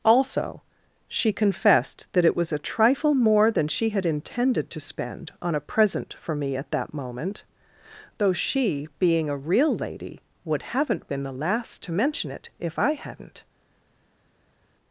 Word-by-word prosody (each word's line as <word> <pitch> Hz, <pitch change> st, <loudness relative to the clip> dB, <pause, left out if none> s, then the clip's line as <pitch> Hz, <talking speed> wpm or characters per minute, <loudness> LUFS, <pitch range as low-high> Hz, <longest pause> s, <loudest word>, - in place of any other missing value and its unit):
Also, 255 Hz, +4 st, +3 dB, 0.4 s
she 220 Hz, -3 st, +1 dB
confessed 195 Hz, -, +3 dB
that 180 Hz, -2 st, +4 dB
it -, -, +5 dB
was 170 Hz, -1 st, -1 dB
a 150 Hz, -, -1 dB
trifle 260 Hz, -, +3 dB
more 220 Hz, -4 st, +5 dB
than 150 Hz, -, +1 dB
she 225 Hz, +8 st, +1 dB
had 200 Hz, -3 st, -1 dB
intended 240 Hz, -, 0 dB
to -, -, -6 dB
spend -, -, -6 dB
on 175 Hz, -1 st, -1 dB
a 150 Hz, -, +1 dB
present 210 Hz, +8 st, +1 dB
for 160 Hz, -, -4 dB
me 140 Hz, -2 st, -2 dB
at 135 Hz, +3 st, -6 dB
that -, -, -2 dB
moment, 145 Hz, -, -6 dB, 0.7 s
though 200 Hz, -5 st, +3 dB
she, 180 Hz, -, 0 dB
being 165 Hz, -4 st, +2 dB
a 145 Hz, -, -2 dB
real 190 Hz, -, +2 dB
lady, -, -, -8 dB, 0.2 s
would -, -, -1 dB
haven't 250 Hz, -, -2 dB
been 140 Hz, -1 st, -3 dB
the 135 Hz, -, -5 dB
last 185 Hz, -, -3 dB
to 175 Hz, -, -5 dB
mention 250 Hz, -, 0 dB
it 470 Hz, -, -10 dB
if 170 Hz, -1 st, -5 dB
I 295 Hz, -, +3 dB
hadn't. 300 Hz, -, -11 dB
190 Hz, 160 wpm, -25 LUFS, 150-230 Hz, 0.7 s, it